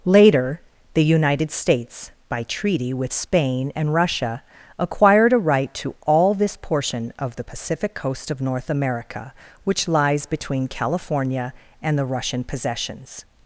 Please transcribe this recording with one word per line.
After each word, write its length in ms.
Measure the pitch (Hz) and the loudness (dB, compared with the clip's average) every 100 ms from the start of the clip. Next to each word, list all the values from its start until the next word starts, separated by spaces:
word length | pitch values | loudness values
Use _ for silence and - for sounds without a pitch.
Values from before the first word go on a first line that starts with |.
Later 560 | 185 196 208 147 127 156 _ _ _ | 6 8 8 8 0 -6 _ _ _
the 80 | - | 2
United 480 | 156 160 147 143 156 | 4 4 2 0 -2
States, 580 | - - 127 117 - - _ _ | -2 2 0 0 -12 -14 _ _
by 140 | 120 | -8
treaty 500 | 117 - 208 165 123 | -6 -4 0 0 -2
with 220 | 131 127 | -4 -4
Spain 640 | - - 180 135 127 135 | -4 0 0 2 -2 -4
and 180 | - 151 | -2 0
Russia, 500 | 156 175 - 117 117 _ - - - | 2 0 0 -4 -6 _ -20 -20 -6
acquired 560 | 170 - 202 208 233 | -6 4 6 6 6
a 40 | 240 | 4
right 360 | 160 139 135 | 2 0 0
to 200 | - 131 - - | -6 -8 -6 2
all 260 | 156 185 | 4 4
this 240 | 202 208 - | 2 -2 -2
portion 540 | - 151 - - 117 - | -4 -2 -2 -6 -8 -6
of 160 | 131 | -8
the 100 | - | -6
Pacific 520 | - 120 - 165 208 | -10 -8 -6 -4 -4
coast 340 | - 135 131 - | -4 -6 -6 -6
of 100 | 135 | -4
North 300 | 131 127 - | -2 -4 -2
America 640 | 143 135 120 - - 120 - - - | -2 0 -2 -8 -14 -14 -18 -20 -8
which 240 | - 190 - | -4 -2 0
lies 380 | 160 143 147 - | 2 2 0 -2
between 400 | 160 - 135 131 | -6 -4 -4 -4
California 840 | - 120 175 - 147 131 131 123 - - _ | -4 -4 -4 -2 -2 -2 -4 -6 -12 -20 _
and 160 | 156 147 | -2 -2
the 80 | |
Russian 380 | 131 131 - 123 | -2 -4 -4 -6
possessions. 840 | 123 135 139 117 - - 135 - - _ | -6 -4 -4 -4 -8 -12 -14 -16 -18 _